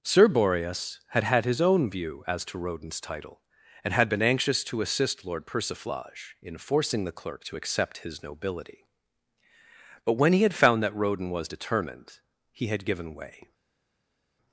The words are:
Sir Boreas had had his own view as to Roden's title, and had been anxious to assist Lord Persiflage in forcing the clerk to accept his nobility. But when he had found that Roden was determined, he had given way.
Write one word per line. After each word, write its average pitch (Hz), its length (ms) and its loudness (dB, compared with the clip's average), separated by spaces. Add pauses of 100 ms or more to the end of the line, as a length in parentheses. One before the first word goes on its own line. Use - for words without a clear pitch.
Sir 202 240 8
Boreas 92 720 0 (100)
had 117 140 2
had 113 220 4
his 123 160 0
own 175 280 4
view 85 360 -6
as 90 200 -4
to - 120 -12
Roden's 82 420 -8
title, 73 420 -12 (420)
and 101 100 -2
had 113 160 4
been 104 140 0
anxious 127 400 0
to 113 180 -4
assist - 440 -2
Lord 85 200 -6
Persiflage - 960 -8
in 82 160 -12
forcing 135 460 -2
the 90 80 -4
clerk - 340 -12
to - 120 -10
accept - 440 -4
his 80 240 -10
nobility. 80 640 -10 (1200)
But 113 80 2
when 143 200 4
he 185 100 6
had 202 100 2
found 117 300 6
that 104 120 -2
Roden 101 360 -2
was 85 180 -4
determined, 76 720 -6 (320)
he 113 160 -6
had 104 180 -4
given 85 280 -4
way. - 340 -16 (1040)